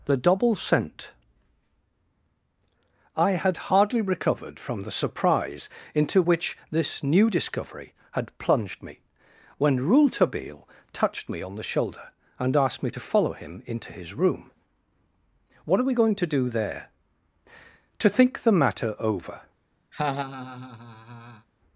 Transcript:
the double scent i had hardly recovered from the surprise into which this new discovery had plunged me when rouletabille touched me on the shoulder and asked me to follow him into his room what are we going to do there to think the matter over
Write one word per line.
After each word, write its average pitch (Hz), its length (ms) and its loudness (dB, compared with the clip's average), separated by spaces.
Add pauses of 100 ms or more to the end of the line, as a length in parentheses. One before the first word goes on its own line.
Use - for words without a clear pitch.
the 139 120 2
double 190 380 4
scent - 560 0 (2000)
i 190 180 4
had 180 360 -2
hardly 208 320 4
recovered 170 580 -2
from 110 220 -6
the 101 80 -8
surprise 107 800 0 (240)
into 151 300 4
which 170 360 0 (120)
this 156 340 -4
new 190 260 4
discovery - 640 -6 (200)
had - 260 -6
plunged 117 440 0
me 76 200 -14 (560)
when 135 280 2
rouletabille 147 800 2 (280)
touched - 340 -2
me 87 140 -6
on 95 140 -8
the 107 80 -8
shoulder - 480 -4 (260)
and 131 180 0
asked 135 260 2
me 127 80 -2
to 120 100 -8
follow 156 340 0
him 85 320 -12
into - 260 -8
his 87 220 -12
room 143 380 -2 (1120)
what 180 140 2
are 254 100 0
we 254 60 -2
going 226 220 2
to 175 100 0
do 135 200 0
there 107 440 -4 (1040)
to - 100 2
think 254 360 4
the 233 80 4
matter 123 480 2
over 107 460 -4 (2250)